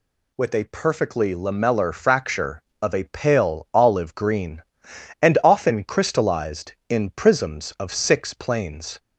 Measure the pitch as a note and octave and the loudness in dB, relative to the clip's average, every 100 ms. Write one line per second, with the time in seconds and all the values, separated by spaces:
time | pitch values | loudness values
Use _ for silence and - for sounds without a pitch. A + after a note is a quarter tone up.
0 | _ _ _ - A#2+ A2+ G#2+ - D#3+ D3+ | _ _ _ -6 -2 -2 -4 -4 -2 -2
1 | D3 A#2+ G2+ F2 G2 G2+ A#2 A2+ F2+ E2 | -4 0 -2 0 -4 0 0 2 -2 0
2 | - C3 - - C#2+ C#2+ _ _ G#2+ G2 | 0 0 0 -4 -6 -8 _ _ -2 -2
3 | F#2 - D3 C#3 F#2 D#2 - A2 A#2+ F#2+ | -6 -2 2 4 2 -4 0 4 4 2
4 | E2+ - G#2 G#2+ F2 D#2+ _ _ - - | -6 -4 -2 -2 -4 -12 _ _ -20 -20
5 | - - E3 D3+ D#3 G3 - A2 - - | -20 2 4 6 4 4 2 -2 -2 -2
6 | G3 - G#2+ E2 D#2 D#2 - _ _ A#2 | 0 0 0 -2 -4 -10 -14 _ _ -2
7 | G2+ - A3 E3+ F2 D2+ - - F#2+ - | -2 2 4 4 -4 -8 -14 -10 -8 -6
8 | - C#3+ - - - A#2 F2 D#2 - - | 2 2 0 -10 -4 -4 -4 -10 -14 -16
9 | _ | _